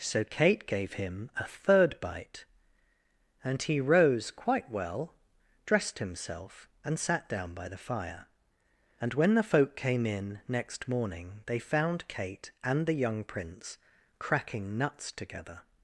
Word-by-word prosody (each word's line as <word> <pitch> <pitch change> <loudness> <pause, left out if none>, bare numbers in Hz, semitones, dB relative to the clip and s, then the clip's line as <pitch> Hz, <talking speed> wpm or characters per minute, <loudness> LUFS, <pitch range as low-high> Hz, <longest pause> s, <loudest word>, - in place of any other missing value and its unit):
So 110 - +1
Kate 155 - +4
gave 100 0 -3
him 100 +4 -6
a - - -1
third 190 -3 +5
bite, - - -10 1.0
and 130 0 -2
he 155 -3 +1
rose 135 -6 +6
quite 255 +2 -1
well, - - -5 0.5
dressed 210 -1 +2
himself, 90 -6 -9 0.2
and 155 +2 -2
sat 170 -1 0
down 90 -4 -5
by 90 +1 -9
the 95 - -11
fire, - - -7 0.7
and 120 +1 -2
when 165 - +5
the 220 -1 +3
folk 140 -5 +5
came 125 -3 0
in 100 -1 -4
next 120 0 -4
morning 105 -5 -4
they 120 0 -1
found 155 +7 0
Kate 95 -2 -8
and 140 +6 +1
the 160 -1 +2
young 110 -6 -1
prince 90 -3 -9 0.4
cracking 100 +2 -2
nuts 145 +2 -3
together. - - -12
120 Hz, 145 wpm, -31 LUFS, 100-155 Hz, 1.0 s, rose